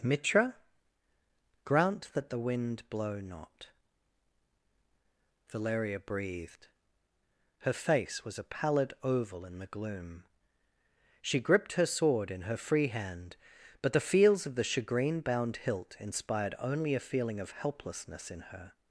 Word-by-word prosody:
"Mitra 150 - +4 1.1
grant 175 +7 +3
that 140 -1 -3
the 125 - -3
wind 120 -1 -2
blow 105 -2 -4
not!" 90 -5 -14 1.8
Valeria 110 -2 -2
breathed. 95 -4 -7 0.9
Her - - 0
face - - +1
was - - -8
a - - -7
pallid 145 -3 0
oval 115 -9 -1
in 90 0 -13
the 95 - -11
gloom. 95 -5 -9 1.0
She 140 - +1
gripped 195 - +4
her 175 - +4
sword 135 -13 +2
in 90 -1 -8
her 115 +4 -3
free 150 +3 +2
hand, 95 -7 -8 0.5
but - - +1
the - - +7
feels 200 -2 +6
of 140 - -8
the 120 - +1
shagreen 130 +7 0
bound 120 -4 -1
hilt 90 - -4
inspired 105 0 -3
only 145 +3 -1
a - - 0
feeling 120 -4 -3
of 95 - -8
helplessness 145 0 -7
in - - -11
her. - - -15
120 Hz, 135 wpm, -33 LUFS, 100-145 Hz, 1.8 s, the